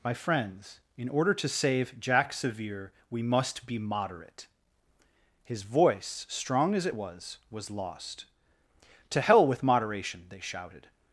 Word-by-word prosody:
My 120 0 -1
friends, 110 - -3 0.2
in 125 +1 -6
order 155 +9 +3
to 195 -7 -3
save 130 -3 0
Jack 130 +3 +3
Sevier 105 -6 -6 0.2
we 120 -1 -5
must 125 +1 0
be 120 -1 -5
moderate." 100 -6 -7 1.0
His 115 -5 -8
voice, 145 - +2
strong 145 +9 +1
as 190 -2 0
it - - -2
was, 90 -6 -10
was 110 -1 -10
lost. 100 -2 -9 0.8
"To - - +1
hell - - +9
with 130 -1 -1
moderation!" 105 -8 +1
they 95 -1 -17
shouted. - - -10
120 Hz, 140 wpm, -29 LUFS, 100-130 Hz, 1.0 s, hell